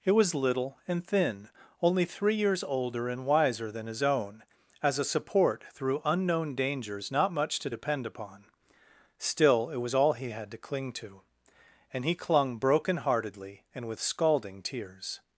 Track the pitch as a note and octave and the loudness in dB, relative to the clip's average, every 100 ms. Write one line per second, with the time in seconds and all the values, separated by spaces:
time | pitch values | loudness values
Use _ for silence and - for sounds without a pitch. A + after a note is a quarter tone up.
0 | - G#3+ F#3+ D#3 C3 B2 C3 - - F3 | 4 4 4 2 2 2 -2 -6 -4 -4
1 | F3 G3+ D3+ G2+ G2+ _ - _ F3 F#3 | 0 2 2 -2 -14 _ -20 _ 2 2
2 | F3 - G#3 G#3+ G#3 F#3+ - C3 B2+ A#2+ | 0 0 0 2 0 0 -2 -2 -2 -2
3 | B2 B2 C3 D3+ C#3+ A2+ A2 A2 A2+ A2+ | -4 -4 2 4 4 0 -6 -6 -8 -2
4 | C#3 C3+ G2+ A2 - _ _ _ D3 C3+ | 0 0 -2 -10 -20 _ _ _ -2 0
5 | C3+ D3+ - G3 D#3+ G#2+ - - C3 C#3+ | -2 -2 0 2 2 2 -10 -6 -2 0
6 | D3 F3 F#3 E3 D#3 B2+ C3+ C#3 G#2+ G2+ | 0 0 0 0 -2 -2 -2 -2 -6 -8
7 | G2+ C#3 F#3+ D#3+ D3+ - C3+ A#2 - D3 | -4 0 0 0 -2 -4 -6 -6 -4 -4
8 | A2+ - G#2 G2+ G2+ _ _ _ _ _ | -4 -8 -12 -14 -20 _ _ _ _ _
9 | _ _ - - D3+ A#2 B2+ C3+ A#2+ C3+ | _ _ -8 4 6 6 2 -4 0 2
10 | C#3+ A#2+ B2+ A2 G#2 A2 - C#3 C3 A2+ | 4 2 -6 -8 -10 -12 -8 -6 -6 -10
11 | G#2 G2 _ _ _ _ - _ _ C3 | -14 -18 _ _ _ _ -20 _ _ -4
12 | C3 E3+ - D#3 C3+ A#2 C3 D#3 F3 F3 | -2 -4 2 4 4 0 4 4 2 -2
13 | C3 A#2 G#2+ G2+ F#2+ G2 _ C#3 A#2 A2 | 0 0 -2 -10 -14 -14 _ -10 -8 -6
14 | - - D#3+ D3 G#2 F#2+ - B2+ G2 F#2+ | -6 0 2 2 -2 -12 -8 -8 -10 -12
15 | - - _ | -14 -14 _